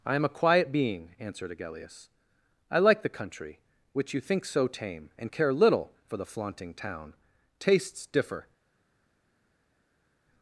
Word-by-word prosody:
"I 135 - 0
am 145 +1 +2
a 145 - -2
quiet 170 -3 +5
being," 100 - -2
answered 95 -4 -10
Agellius, 85 - -13 0.6
"I 165 - +4
like 215 +2 +7
the - - -4
country, 90 -7 -11 0.3
which 140 +1 -3
you 140 - -1
think 185 +7 -2
so 130 - +1
tame, 90 - -10
and 115 -1 -10
care 150 -4 +2
little 225 +11 +5
for - - -8
the - - -6
flaunting 95 -5 -9
town. 80 -1 -11 0.4
Tastes 190 -1 +2
differ." - - -2
130 Hz, 145 wpm, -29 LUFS, -, 0.6 s, like